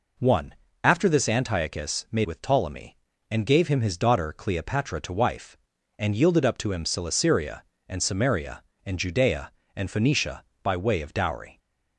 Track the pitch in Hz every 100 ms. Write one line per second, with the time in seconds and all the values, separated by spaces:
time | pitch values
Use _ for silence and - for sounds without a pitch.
0 | _ _ 123 95 71 - _ _ 131 170
1 | 202 147 - 113 117 98 78 - 73 -
2 | - 113 104 80 - 135 82 64 55 _
3 | _ _ _ 113 101 147 160 139 110 87
4 | 113 120 78 - - 85 - 135 - 82
5 | - 90 117 60 - _ _ _ _ -
6 | 107 104 170 165 123 - 107 90 80 -
7 | 82 - 165 113 76 55 _ _ - 92
8 | - 95 131 95 71 60 _ _ - 92
9 | 92 87 127 76 69 _ _ - 95 107
10 | 120 143 - 67 _ _ 98 92 104 92
11 | 73 - 87 60 53 _ _ _ _